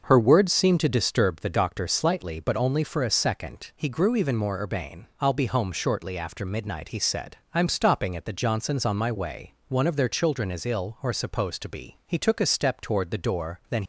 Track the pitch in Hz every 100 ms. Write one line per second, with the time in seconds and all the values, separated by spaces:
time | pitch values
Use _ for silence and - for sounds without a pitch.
0 | - 131 110 165 190 - 185 175 151 113
1 | - - 98 82 98 104 92 - 87 -
2 | 160 185 90 80 - 107 127 143 156 160
3 | 120 - 131 104 - - - _ 143 123
4 | 202 247 143 117 104 95 101 95 69 85
5 | - _ 139 135 123 127 95 85 143 107
6 | 90 90 85 - 95 107 101 80 - 110
7 | - 78 - - _ 165 175 - 208 160
8 | 95 87 - 98 120 110 - 143 110 101
9 | 113 104 85 58 - _ _ 127 147 143
10 | 127 - 165 139 98 87 120 110 92 -
11 | 131 - - - 95 - 82 80 60 -
12 | _ 165 - - 165 - 139 - - 104
13 | 87 101 120 90 80 87 _ 117